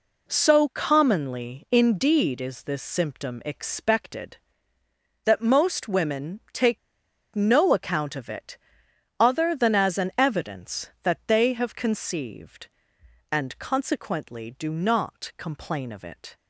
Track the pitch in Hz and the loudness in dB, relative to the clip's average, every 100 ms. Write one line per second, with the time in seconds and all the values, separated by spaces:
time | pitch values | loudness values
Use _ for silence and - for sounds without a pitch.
0 | _ _ _ - - 302 294 - - 302 | _ _ _ 0 6 6 4 -2 2 4
1 | 285 180 139 123 120 131 _ 240 240 185 | 4 2 0 -6 -8 -12 _ 4 4 2
2 | 277 320 175 123 131 127 - 139 - - | 2 2 2 -2 -6 -8 -6 -6 -4 -2
3 | 160 - 131 120 151 - - - - 220 | -2 -4 -8 -6 -10 -10 -10 -4 0 0
4 | - 110 90 - _ _ _ _ _ _ | -2 -12 -12 -18 _ _ _ _ _ _
5 | _ _ - 220 226 269 359 - - 185 | _ _ 0 2 4 4 4 -2 -2 0
6 | 156 139 147 196 _ - 247 - _ _ | 0 -4 -6 -10 _ 0 2 0 _ _
7 | _ _ _ 208 208 254 359 208 - 170 | _ _ _ 0 4 4 4 2 0 -4
8 | 147 143 120 107 - - _ _ _ _ | -2 -8 -10 -12 -12 -20 _ _ _ _
9 | _ _ 233 262 330 311 226 208 196 190 | _ _ 2 4 0 0 2 2 2 0
10 | 185 - 269 196 123 95 87 - - _ | -2 2 2 0 -6 -12 -12 -12 -12 _
11 | 180 165 - 220 247 233 240 - 226 220 | -2 -2 2 2 2 0 -6 -2 -2 -2
12 | - 170 123 - 82 - - _ _ _ | -4 -6 -8 -12 -18 -20 -20 _ _ _
13 | - _ _ 151 131 - - 269 - 311 | -20 _ _ -4 -2 -10 -2 -2 0 -6
14 | - 170 - 120 113 120 156 160 196 233 | -2 -6 -4 -10 -10 -6 -6 -2 0 0
15 | 139 _ - - 160 147 - 156 127 104 | -2 _ -16 -10 -10 -10 -6 -6 -6 -10
16 | 87 - - - | -12 -14 -20 -20